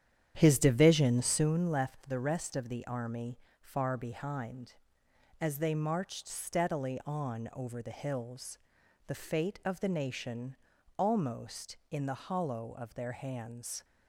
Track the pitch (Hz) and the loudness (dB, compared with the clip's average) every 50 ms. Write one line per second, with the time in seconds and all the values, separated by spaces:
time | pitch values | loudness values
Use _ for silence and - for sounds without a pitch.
0 | _ _ _ _ _ _ _ - 165 156 139 117 - 143 117 117 151 165 165 151 | _ _ _ _ _ _ _ 8 8 8 8 8 6 6 8 10 10 10 10 8
1 | 143 123 120 123 123 - - - 156 151 160 170 175 175 156 139 131 127 - - | 6 6 6 4 2 2 2 2 2 2 2 2 0 2 2 0 0 -2 -4 -14
2 | - 139 135 127 123 143 160 175 - - - 143 120 117 123 120 - - 120 123 | -10 -6 -6 -2 0 0 -2 -2 -4 -4 -6 -6 -4 -4 -6 -6 -6 -6 -6 -4
3 | 117 117 117 120 117 120 127 - - _ _ _ _ - - 143 131 131 131 127 | -4 -4 -4 -4 -6 -6 -8 -12 -18 _ _ _ _ -6 -4 -2 0 0 -2 -2
4 | 131 120 117 - - 143 143 139 120 113 123 131 120 - - - _ _ _ _ | -6 -8 -8 -8 -6 -4 -4 -4 -6 -6 -8 -12 -14 -16 -18 -20 _ _ _ _
5 | _ _ _ _ _ _ - - 165 156 143 139 165 160 156 151 151 156 160 175 | _ _ _ _ _ _ -8 -4 -2 -2 0 0 0 0 2 2 0 0 0 0
6 | 196 - - - - - - - - - - 175 170 175 175 143 131 131 131 - | -2 -4 -10 -12 -10 -10 -10 -10 -10 0 2 2 2 2 0 -2 -2 -2 -4 -4
7 | - 143 147 151 143 127 113 113 113 - - - 127 120 120 120 117 117 104 - | -4 -4 -2 -2 -2 -2 -2 -4 -6 -6 -6 -8 -8 -6 -6 -8 -8 -10 -10 -6
8 | - 143 139 127 117 120 127 127 - - - _ _ _ _ _ _ _ _ _ | -4 -2 -2 -2 -4 -8 -12 -12 -14 -14 -14 _ _ _ _ _ _ _ _ _
9 | _ - 139 - - - 175 160 160 196 - - - 190 185 - - 190 180 160 | _ -8 -8 -8 -4 -2 0 0 0 0 -4 -4 -4 -4 -4 -2 -2 0 0 0
10 | 139 131 - - - 127 117 120 123 131 131 _ _ _ _ _ _ - _ - | 0 -2 -4 -6 -6 -6 -6 -6 -8 -8 -10 _ _ _ _ _ _ -14 _ 0
11 | 185 208 233 220 156 123 113 120 117 110 - - - - - - _ _ - 147 | 2 2 4 2 2 0 -2 -6 -10 -12 -12 -14 -12 -14 -16 -18 _ _ -4 -4
12 | 139 135 131 - - - 190 185 175 143 120 113 113 113 120 - 123 110 - - | -2 -2 -4 -6 -6 -4 -2 -2 0 -2 -2 -4 -6 -8 -10 -10 -12 -10 -8 -6
13 | 123 123 120 - - 135 131 120 113 117 117 120 120 - - - - _ _ _ | -6 -6 -6 -6 -6 -6 -6 -6 -8 -8 -12 -12 -10 -10 -10 -10 -12 _ _ _
14 | _ | _